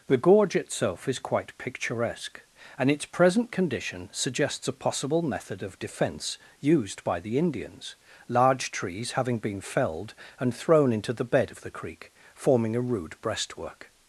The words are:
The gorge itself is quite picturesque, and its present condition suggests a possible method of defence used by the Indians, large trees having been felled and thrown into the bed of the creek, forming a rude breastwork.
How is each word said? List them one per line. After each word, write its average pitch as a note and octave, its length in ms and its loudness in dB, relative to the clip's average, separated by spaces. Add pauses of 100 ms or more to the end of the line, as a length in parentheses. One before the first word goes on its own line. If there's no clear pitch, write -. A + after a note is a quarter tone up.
The C#3 100 6
gorge F#3+ 380 6
itself A#2 520 -2
is C3 120 -4
quite - 400 -4
picturesque, - 800 -6 (360)
and C3 120 4
its D3+ 160 0
present F#3 460 4
condition G2 600 -4
suggests - 560 -2
a C#3 60 -2
possible C#3+ 480 -2
method G#2 400 -4
of G2+ 160 -10
defence - 640 -4 (200)
used C#3 440 2
by F2+ 160 0
the G#2 180 -2
Indians, A2+ 600 -4 (300)
large B2+ 440 4
trees G#2 400 -6
having B2 260 -2
been G2+ 240 -4
felled G2+ 540 -4 (240)
and B2 160 0
thrown D3+ 360 6
into A2 220 -2
the B2 120 -2
bed A#2 260 2
of - 100 -16
the F#2 100 -12
creek, - 440 -12 (200)
forming A#2 400 2
a B2 80 0
rude G#2+ 380 -4
breastwork. - 680 -8 (180)